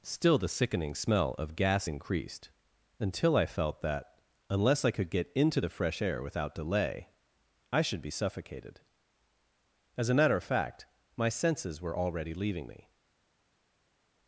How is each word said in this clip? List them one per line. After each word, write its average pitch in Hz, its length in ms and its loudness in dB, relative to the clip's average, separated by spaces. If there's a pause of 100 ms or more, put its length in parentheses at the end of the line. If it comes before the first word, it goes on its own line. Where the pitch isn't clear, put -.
Still 165 360 4
the 92 100 0
sickening 82 460 0
smell 92 380 2
of 78 220 -6
gas 95 320 2
increased, 73 640 -6 (500)
until 143 340 2
I 95 100 6
felt 78 360 -2
that, 73 400 -4 (280)
unless 107 360 2
I 120 80 4
could 92 160 -2
get 87 260 0
into 147 260 4
the 87 120 -2
fresh 87 320 -2
air 78 180 -2
without 73 340 -6
delay, 80 540 -2 (640)
I 156 80 2
should 90 220 -4
be 73 80 -8
suffocated 76 680 -6 (1160)
as 120 140 0
a 123 40 4
matter 135 220 4
of 90 60 -2
fact 85 440 -4 (300)
my 117 120 0
senses 104 520 -2
were 85 160 -4
already 82 380 -2
leaving 90 320 -4
me. - 240 -18 (1400)